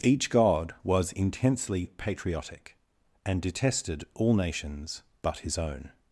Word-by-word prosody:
Each 130 +2 +5
god 85 -9 +5
was 95 -1 +2
intensely 95 -1 0
patriotic, - - -6 0.5
and 95 -2 0
detested 115 - 0
all 115 +1 +4
nations 80 -5 -3 0.2
but - - -2
his 85 - -3
own. 80 -3 -5
95 Hz, 120 wpm, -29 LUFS, 85-120 Hz, 0.5 s, Each